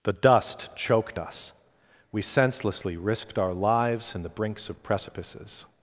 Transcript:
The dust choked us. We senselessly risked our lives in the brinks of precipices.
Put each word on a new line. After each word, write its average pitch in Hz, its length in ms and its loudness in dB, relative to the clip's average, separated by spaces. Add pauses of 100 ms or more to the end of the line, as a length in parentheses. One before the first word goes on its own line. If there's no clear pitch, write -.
The 101 100 0
dust - 600 4
choked - 440 0
us. - 360 -10 (580)
We 107 100 -2
senselessly 104 760 0
risked 101 400 -4
our 92 160 0
lives 113 640 0
in 87 80 -6
the 85 60 -8
brinks 107 400 -4
of - 120 -12
precipices. - 840 -6 (180)